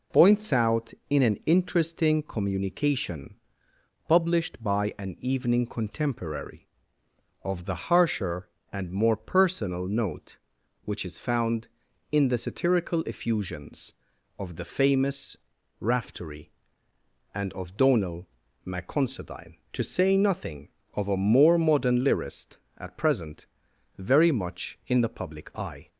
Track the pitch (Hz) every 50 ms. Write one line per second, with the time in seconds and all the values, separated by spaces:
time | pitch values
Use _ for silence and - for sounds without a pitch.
0 | _ _ - 143 165 196 208 208 - - 139 123 117 113 113 117 - - - _
1 | _ _ 143 143 131 113 104 - _ 151 170 185 180 - - 175 160 - - -
2 | 165 156 156 156 151 - - 113 101 101 95 95 98 95 - - - 147 143 123
3 | - - 85 73 69 - - _ _ _ _ _ _ _ _ _ _ _ _ _
4 | _ - 160 170 165 170 170 170 160 - - - 110 104 101 101 104 104 - -
5 | 101 95 87 - 113 127 135 127 127 120 120 120 120 120 - 120 110 104 - -
6 | 151 147 - - 90 80 76 71 73 73 78 82 _ _ _ _ _ _ _ _
7 | _ _ _ _ _ _ _ _ _ 95 95 90 87 98 90 85 - - 170 180
8 | 175 151 - - 104 87 85 92 - _ _ _ _ _ - 98 95 87 90 98
9 | 110 113 110 - _ - - 185 190 180 - - 110 90 87 90 92 92 104 117
10 | 113 87 76 73 _ - - _ _ _ _ _ _ _ _ _ _ - 104 -
11 | - 92 - - - - 120 120 117 113 117 113 - _ _ _ _ _ _ _
12 | _ _ - 151 143 127 127 113 - 117 - - - 175 180 175 170 - 180 165
13 | - - 113 - - 120 113 107 98 87 87 73 71 - - - - - _ _
14 | _ _ _ _ _ _ _ - 98 87 85 82 85 - - - 135 139 139 131
15 | 135 139 135 - - - - _ _ _ _ _ _ _ _ _ 95 107 123 123
16 | - - - - 90 80 73 76 - _ _ _ _ _ _ _ _ _ _ _
17 | _ _ _ _ _ _ - 104 101 95 - 95 92 87 92 - 131 135 131 113
18 | 95 90 85 85 95 _ _ _ _ _ _ _ _ 92 90 90 87 - - 147
19 | 139 120 - - 82 - 71 - - - - _ _ _ - - - - - -
20 | 185 190 196 196 202 202 185 - - 92 76 71 - - _ _ _ _ - 107
21 | 101 101 98 92 98 104 113 131 147 165 175 170 165 160 156 139 123 127 123 123
22 | 131 139 113 85 76 69 - - - _ - _ _ _ _ _ - 92 _ -
23 | - 156 139 98 85 78 76 - - _ _ _ _ _ _ _ _ _ _ -
24 | 95 104 131 151 165 170 147 110 92 87 - - - - - _ _ - 127 123
25 | 117 113 - - 98 82 78 76 - - - - 101 87 76 71 73 _ _